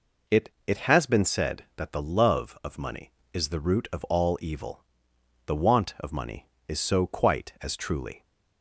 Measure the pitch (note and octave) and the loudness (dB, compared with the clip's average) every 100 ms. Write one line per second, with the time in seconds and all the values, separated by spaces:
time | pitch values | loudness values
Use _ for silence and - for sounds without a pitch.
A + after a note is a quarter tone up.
0 | _ _ _ G#2+ - _ - G2+ - D#3+ | _ _ _ 2 2 _ -4 -4 4 4
1 | C#3+ A#2 F#2 - C#2+ - - - D#2 D2 | 6 2 2 0 -2 -4 -12 -10 -6 -6
2 | D2 F2+ A#2 C#2+ A#1 - - - C#2 - | -2 2 4 2 -2 -12 -12 -8 -10 -10
3 | - _ _ F2+ D2+ D#2+ D#2 G2+ - D#2 | -16 _ _ -6 -4 -2 0 0 -2 -10
4 | - F2 F2 F2 E2+ D2+ A#2+ - _ _ | -2 2 2 0 -4 -6 -8 -12 _ _
5 | _ _ _ _ - D2+ F#2 A#2+ G2 - | _ _ _ _ -4 2 4 4 2 -8
6 | C#2+ D2+ A#1 G#1+ _ _ - D#2 - F#2+ | -8 -6 -8 -12 _ _ -8 -6 0 0
7 | F2+ - A2+ C#2+ - _ F2 - - D#2 | 0 2 2 2 -6 _ -10 -10 -4 -4
8 | A#1 - _ _ _ _ | -6 -12 _ _ _ _